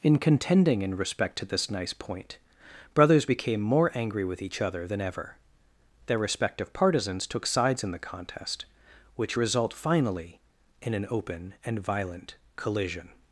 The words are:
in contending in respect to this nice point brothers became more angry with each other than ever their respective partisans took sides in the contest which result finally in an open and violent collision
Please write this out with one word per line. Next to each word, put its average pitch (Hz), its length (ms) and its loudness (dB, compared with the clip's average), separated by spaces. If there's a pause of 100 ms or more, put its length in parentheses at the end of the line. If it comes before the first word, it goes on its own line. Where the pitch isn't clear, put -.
in 151 140 8
contending 156 640 4
in 95 140 -4
respect 95 420 -2
to - 80 -6
this 95 240 -4
nice 95 240 -6
point - 440 -12 (560)
brothers 151 320 6
became 117 380 0
more 135 340 2
angry 107 300 -2
with 92 160 -6
each 95 200 -8
other 90 260 -2
than 101 140 -4
ever - 360 -6 (720)
their 113 120 0
respective - 540 -2
partisans 104 540 0
took - 180 -6
sides 127 380 2
in 98 80 -4
the 87 80 -8
contest - 640 -12 (500)
which 110 220 -2
result 117 380 2
finally 104 680 0 (420)
in 117 120 -2
an 101 160 -2
open 92 440 -6 (120)
and 113 140 -2
violent 95 560 -4 (200)
collision 92 540 -4 (220)